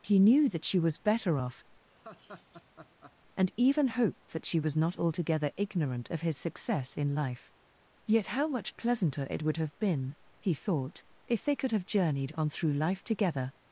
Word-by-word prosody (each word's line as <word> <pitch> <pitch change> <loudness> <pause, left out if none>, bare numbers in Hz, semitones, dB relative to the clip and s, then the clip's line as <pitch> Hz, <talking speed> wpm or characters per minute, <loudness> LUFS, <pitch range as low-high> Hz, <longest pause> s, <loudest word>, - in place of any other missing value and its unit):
He 200 -1 +4
knew 260 +9 +7
that 165 -4 -5
she 185 - +4
was 165 -2 +2
better 210 -7 +1
off, 125 -3 -5 1.7
and 185 -1 +2
even 270 +4 +4
hoped 245 -4 -1
that 160 - -7
she 165 - +2
was 155 -1 -1
not 165 +3 +1
altogether 160 -3 0
ignorant 155 - -2
of 165 - -4
his 165 -4 +1
success 140 -4 +1
in 145 -1 0
life. 135 -4 -4 0.5
Yet 220 -1 +3
how 285 +5 0
much 250 - -4
pleasanter 180 - 0
it - - -4
would 155 +1 0
have 155 -3 -4
been, 150 -10 -1 0.2
he 190 -5 0
thought, 145 -4 -3 0.2
if 235 -4 -1
they 290 - +2
could 265 -2 -3
have 210 -5 0
journeyed 155 -9 0
on 155 -1 0
through 150 0 -1
life 160 +7 -1
together. 165 - -1
165 Hz, 175 wpm, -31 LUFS, 150-210 Hz, 1.7 s, knew